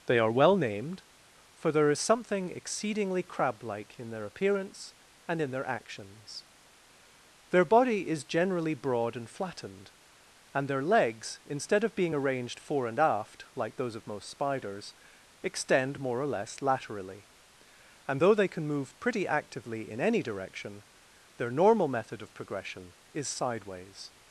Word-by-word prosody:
They 120 - +5
are 110 -1 +4
well 145 - +8
named, 145 - -3 0.5
for 165 -3 0
there 150 -1 +5
is 145 - +1
something 215 -5 +1
exceedingly 205 -4 -2
crab - - -2
like 105 0 -10
in 120 -2 -11
their 110 -2 -8
appearance 195 - -2 0.3
and 170 -2 -1
in 145 -4 -2
their 130 +1 -5
actions. 110 -4 -9 1.1
Their 180 0 +7
body 230 -1 +5
is 160 -3 -2
generally 165 0 +1
broad 120 -6 -1
and 115 -3 -10
flattened, 105 - -10 0.6
and 140 0 -1
their 135 -1 -1
legs, 125 - +2
instead 150 +9 +1
of 230 -1 0
being 175 -7 +1
arranged 130 -4 -2
fore 140 -5 -2
and 115 +5 -4
aft, 115 -9 +2
like - - -5
those 120 -2 -5
of 115 - -13
most 105 -2 -10
spiders, 130 -8 -5 0.5
extend 140 +2 +1
more 125 -3 -3
or 145 - -1
less 110 -1 -5
laterally, 105 -8 -3 0.8
and 135 -1 -2
though 195 +6 +8
they 205 -3 +4
can 165 -3 -6
move 140 -3 -4
pretty 225 -8 0
actively 120 -7 -4
in 110 +6 -8
any 215 -1 +3
direction 100 -2 -9 0.5
their 120 - -3
normal 190 - +6
method 115 -5 -5
of - - -17
progression 90 -1 -10 0.2
is 145 -5 -5
sideways. 100 -6 -6
140 Hz, 155 wpm, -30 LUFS, 115-180 Hz, 1.1 s, well